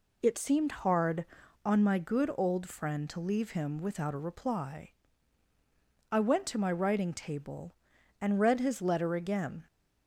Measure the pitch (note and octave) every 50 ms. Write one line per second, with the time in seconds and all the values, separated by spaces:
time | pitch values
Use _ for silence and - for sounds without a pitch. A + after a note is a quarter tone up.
0 | _ _ _ _ - A#3 A#3 - - - C#4 D#4 D#4 C#4+ - - - F#3+ F3+ E3+
1 | E3 E3 E3 E3+ E3+ _ - - - - _ _ _ G3+ G#3 G#3 G#3 G3+ G3 F#3
2 | E3 - G#3+ B3+ C#4+ D4 C#4+ - F#3+ F3+ F3+ F#3 F3+ - - - - D3+ D3+ D3
3 | D3 D3 - E3+ E3+ F#3 G#3 G#3+ A3+ G#3 - F3 D3+ C#3+ D3+ D3+ E3+ G3+ G3+ -
4 | D3+ D3+ C#3+ C#3 D3+ F3 E3+ - - C4 A#3 F#3 C#3+ C3+ D3+ D#3 - - _ _
5 | _ _ _ _ _ _ _ _ _ _ _ _ _ _ _ _ _ _ _ _
6 | _ _ A3 A3 G#3+ G#3+ C#4+ F#4+ G4 - - A3+ G3+ F#3 F3 E3+ F#3+ G3 G#3 G3+
7 | F#3+ F3 D#3+ - - - D3+ C#3+ C#3+ - C#3+ D3 D3 F3 - _ _ _ _ _
8 | _ _ _ _ G3+ G3+ G3+ G3 G#3 A3+ B3+ B3 B3 C4+ A#3+ - F#3 F3+ F3 E3
9 | E3+ E3 E3+ F3 F3 F3+ G#3 G3+ E3+ C3 - E3 - _ _ _ _ _ _ _
10 | _